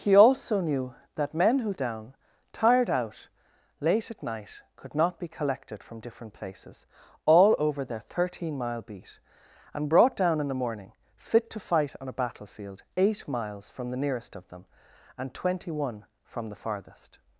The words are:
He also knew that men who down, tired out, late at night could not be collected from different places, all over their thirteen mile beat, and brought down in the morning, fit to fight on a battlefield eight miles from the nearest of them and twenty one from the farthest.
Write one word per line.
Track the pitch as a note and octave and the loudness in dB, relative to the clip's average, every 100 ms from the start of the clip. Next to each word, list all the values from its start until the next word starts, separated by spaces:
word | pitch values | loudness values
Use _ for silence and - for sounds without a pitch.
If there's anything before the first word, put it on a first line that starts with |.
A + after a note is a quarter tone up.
He | G#3 | 8
also | G3 A3+ C4 - G3+ | 8 8 6 -2 -2
knew | E3+ C3+ B2+ - _ | 0 0 -2 -10 _
that | - C#3+ | -6 -4
men | D#3+ F#3+ C4+ | 2 2 2
who | A3 | -2
down, | F#3+ B2 A2 A2 - _ _ _ | -2 -4 -4 -12 -18 _ _ _
tired | - A3+ B3 A3 | 0 4 4 2
out, | C#3+ A2+ - - _ _ _ _ _ | 0 -2 -8 -20 _ _ _ _ _
late | D3 G#3+ - | 0 0 -2
at | - | -8
night | C3 A2 G#2 - _ - | -8 -8 -10 -18 _ -18
could | B2+ | -6
not | - F3 - | 0 0 0
be | E3+ - | -12 -4
collected | C#3+ C3 - G#2 | -4 -4 -8 -14
from | - A2+ | -12 -12
different | A#2 - A2+ | -12 -12 -16
places, | - G2 F#2+ - - - - - _ | -10 -10 -10 -14 -16 -20 -20 -20 _
all | - D#3+ G3+ G#3+ | 6 8 8 4
over | D3+ C#3+ C3 | 0 -2 -6
their | A2+ | -6
thirteen | - - F3+ - E3 C#3+ | -6 -4 -4 -2 -6 -4
mile | A#2+ A#2+ | -4 -6
beat, | G#2+ G2 - - _ _ _ - - | -8 -14 -14 -20 _ _ _ -20 -12
and | D3 D3 | -6 2
brought | E3 B3+ - | 6 6 4
down | F3+ D#3 | 0 2
in | C#3+ | -2
the | C3 | -2
morning, | B2 G#2+ G2 _ _ _ | -2 -4 -10 _ _ _
fit | - A3+ - | 2 2 2
to | A3 | -10
fight | - E3 D3 - | 0 0 0 -6
on | C3+ | -8
a | B2 | -4
battlefield | B2 - G#2+ - G2+ F#2+ _ - | -4 -4 -16 -10 -12 -12 _ 0
eight | G3 G3+ - | 0 0 -6
miles | B2 G#2+ G#2 - | -4 -4 -8 -12
from | - B2 | -8 -6
the | B2+ | -4
nearest | C#3+ B2 - F#2+ | -2 -4 -6 -14
of | - | -14
them | F2+ G2 _ _ - - - | -18 -18 _ _ -20 -20 -10
and | C3 | -10
twenty | - F3+ F3+ - | -4 -4 -4 -6
one | D3+ C#3 G#2 - _ _ | -4 -4 -6 -16 _ _
from | B2 A2+ | -8 -8
the | G#2 | -8
farthest. | A2+ G2+ F#2 - - - _ | -4 -6 -8 -20 -20 -20 _